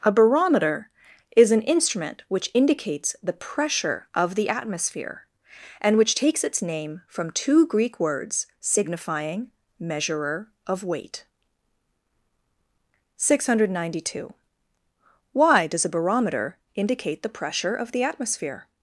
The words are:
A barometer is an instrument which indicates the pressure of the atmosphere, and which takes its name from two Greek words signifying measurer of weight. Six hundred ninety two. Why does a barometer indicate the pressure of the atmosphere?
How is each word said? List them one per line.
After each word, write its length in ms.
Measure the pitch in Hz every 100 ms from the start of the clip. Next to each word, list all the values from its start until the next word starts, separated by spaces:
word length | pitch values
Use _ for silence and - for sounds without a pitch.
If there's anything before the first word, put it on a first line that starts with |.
A 80 | 214
barometer 760 | 202 220 285 359 254 156 151 - _ _ _ _
is 160 | - 226
an 100 | 220
instrument 600 | 220 339 - 202 151 - _
which 240 | 190 -
indicates 640 | 240 277 277 214 147 - -
the 100 | 180
pressure 760 | 175 - - 294 - 160 110 -
of 220 | - 175 190
the 120 | 214
atmosphere, 800 | 226 240 175 - - - - _ _ _ - - -
and 160 | 208 220
which 180 | 220
takes 300 | - 285 311
its 180 | - -
name 400 | 175 160 151 156 _
from 240 | - 165
two 360 | - - 311 330
Greek 320 | 214 233 -
words 480 | 160 139 - - - _
signifying 880 | - - 165 170 - 151 156 185 254 _ _ _
measurer 680 | 165 151 151 156 147 160 220 _ -
of 160 | 185
weight. 420 | 190 151 - - _ _ _ _ _ _ _ _ _ _ _ _ _ _ _ _ _ _ _ -
Six 300 | - 285 -
hundred 240 | 226 208
ninety 380 | 180 165 165 -
two. 240 | - - - _ _ _ _ _ _ _ _ _
Why 340 | 262 320 240 160
does 180 | 165
a 100 | 156
barometer 600 | 170 175 233 208 135 120 - _
indicate 480 | - 202 127 160 156
the 120 | 220
pressure 400 | - 151 - 180
of 160 | 220 240
the 140 | 247
atmosphere? 640 | 262 - 262 - 147 131 _ _